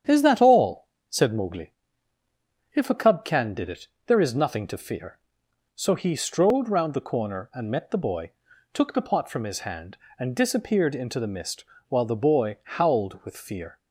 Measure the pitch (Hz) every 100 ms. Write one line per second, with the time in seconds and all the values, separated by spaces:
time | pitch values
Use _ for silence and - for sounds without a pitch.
0 | - 294 285 233 247 240 104 - _ _
1 | _ - 135 107 92 90 80 _ _ _
2 | _ _ _ _ _ _ _ 294 262 -
3 | 226 175 - 147 110 98 90 85 - _
4 | - 233 151 120 156 110 98 - - 95
5 | 90 - _ _ _ _ _ - - 185
6 | 180 147 - - 190 262 226 190 160 139
7 | - 127 107 95 110 123 110 131 - 202
8 | 131 85 82 _ _ - _ - 285 262
9 | - 180 - - 107 95 107 85 85 -
10 | - - 127 123 247 247 - 208 160 135
11 | 120 127 110 92 85 - _ - _ 127
12 | 113 110 143 151 107 101 - - 170 123
13 | 98 - - - - 98 82 - _